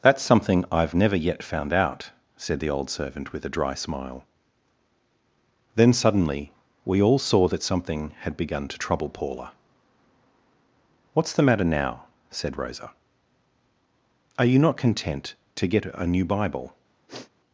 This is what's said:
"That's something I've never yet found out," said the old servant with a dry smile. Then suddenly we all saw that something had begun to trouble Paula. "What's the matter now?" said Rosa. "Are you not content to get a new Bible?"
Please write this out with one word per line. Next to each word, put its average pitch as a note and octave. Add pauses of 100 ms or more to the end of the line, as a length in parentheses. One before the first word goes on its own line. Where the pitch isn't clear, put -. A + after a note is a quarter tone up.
"That's C#3
something G2+
I've E2
never G2
yet E2
found D2
out," E2+ (260)
said -
the D2+
old C#2
servant C#2
with D2+
a C#2
dry C2+
smile. C2 (1500)
Then A#2
suddenly E2 (300)
we F#2+
all A#2+
saw F#2
that F2
something D#2
had E2+
begun D2
to -
trouble D2+
Paula. C2 (1600)
"What's E3
the E3
matter A2+
now?" C#2+ (260)
said -
Rosa. B1 (1500)
"Are B2
you B2+
not D3
content E2 (220)
to G2
get G#2
a -
new F2
Bible?" E2+ (760)